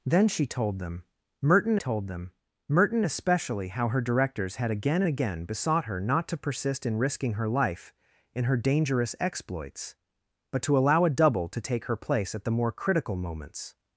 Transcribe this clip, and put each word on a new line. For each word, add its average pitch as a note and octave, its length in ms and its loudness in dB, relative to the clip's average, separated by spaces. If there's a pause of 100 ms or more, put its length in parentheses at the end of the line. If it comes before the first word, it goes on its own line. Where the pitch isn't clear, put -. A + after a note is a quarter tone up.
Then F3+ 220 4
she D#3 200 0
told G#2 320 -2
them F2 260 -6 (360)
Merton G3 360 4
told G#2+ 320 -2
them F2 260 -8 (340)
Merton G#3 360 4
especially A#2+ 680 0
how A#2 200 -2
her B2+ 120 2
directors A#2+ 560 0
had A#2 140 -2
again C#3 360 0
again A2+ 380 -2
besought D#3 420 -2
her G2 140 -4
not C3 280 0
to E3+ 80 -4
persist C#3 500 -4
in A2 120 0
risking B2 360 0
her A2 140 -2
life A2+ 460 -2 (400)
in B2 100 -2
her B2+ 120 2
dangerous C3+ 640 2
exploits, - 760 -6 (560)
but B2+ 100 -2
to C#3+ 160 4
allow D3 260 4
a E3+ 60 4
double B2 380 4
to - 120 -6
take A#2+ 260 -4
her A#2 100 -2
place - 380 -2
at G#2+ 100 -6
the A2+ 60 0
more A2+ 220 0
critical D#3+ 440 -2
moments. D#2+ 600 -8 (220)